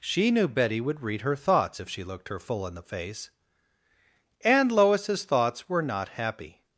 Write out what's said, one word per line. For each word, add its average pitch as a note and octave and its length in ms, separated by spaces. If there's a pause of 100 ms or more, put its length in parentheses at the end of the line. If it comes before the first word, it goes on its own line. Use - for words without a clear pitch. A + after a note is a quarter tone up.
She G#3+ 280
knew A3+ 160
Betty A#2 340
would D3 220
read G#2+ 180
her C#3 140
thoughts C#3+ 440
if F#2 120
she F#2 160
looked F#2 240
her F#2+ 100
full G#2 260
in F2+ 80
the F2 80
face. F#2+ 500 (1080)
And C4 320
Lois's G3+ 540
thoughts A#2+ 420
were F3+ 140
not G2+ 280
happy. G#2+ 540 (140)